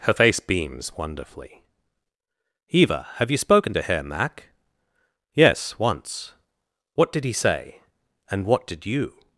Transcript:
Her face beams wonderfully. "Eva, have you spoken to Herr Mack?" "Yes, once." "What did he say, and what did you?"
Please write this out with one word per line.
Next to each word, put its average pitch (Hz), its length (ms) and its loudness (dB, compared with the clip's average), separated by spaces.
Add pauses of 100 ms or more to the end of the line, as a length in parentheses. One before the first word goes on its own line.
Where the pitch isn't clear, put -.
Her 113 120 0
face 117 280 4
beams 73 560 -6
wonderfully. 76 680 -12 (1080)
"Eva, 143 360 2 (100)
have 123 140 -2
you 143 80 0
spoken - 360 2
to 80 100 -2
Herr 80 200 -2
Mack?" 78 460 -8 (840)
"Yes, - 440 4
once." - 560 -4 (600)
"What 165 160 2
did 143 140 -4
he 123 80 -4
say, 71 480 -2 (500)
and 98 140 -2
what 117 220 0
did 80 200 -10
you?" 131 320 -4 (180)